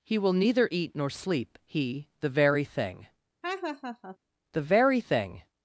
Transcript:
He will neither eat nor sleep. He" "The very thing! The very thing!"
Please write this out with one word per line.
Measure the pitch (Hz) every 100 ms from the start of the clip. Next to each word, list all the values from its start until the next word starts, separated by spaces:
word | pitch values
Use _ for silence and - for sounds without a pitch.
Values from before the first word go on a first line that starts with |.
He | _ 220
will | 196
neither | 185 214 247 233
eat | 180 165
nor | 143 139
sleep. | - 190 156 110 _
He" | _ 160 131 135 - _
"The | 151
very | 131 143 143
thing! | 139 - 101 92 - _ _ _ 349 381 349 285 254 233 185 190 _ _ _
The | 160
very | 147 202 269 254
thing!" | - 127 98 87 _ _